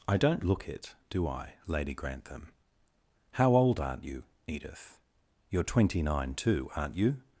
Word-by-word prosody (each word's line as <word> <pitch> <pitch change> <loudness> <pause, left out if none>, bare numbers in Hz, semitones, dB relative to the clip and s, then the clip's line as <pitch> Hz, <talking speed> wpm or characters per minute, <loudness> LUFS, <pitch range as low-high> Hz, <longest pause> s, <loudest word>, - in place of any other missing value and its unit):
I 100 0 +4
don't 145 +2 +3
look 95 +1 0
it, - - -11
do 90 -2 -1
I, 65 -2 -7
Lady 75 -3 -2
Grantham? 65 0 -10 0.8
How 125 -1 +5
old 125 -1 +6
aren't 65 -2 -5
you, 65 -2 -10 0.2
Edith? 75 -3 -10 0.5
You're - - +1
twenty 95 -6 +3
nine 70 -3 -1
too, 65 -1 0
aren't 75 0 -4
you? 120 +8 +1
80 Hz, 155 wpm, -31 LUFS, 70-110 Hz, 0.8 s, old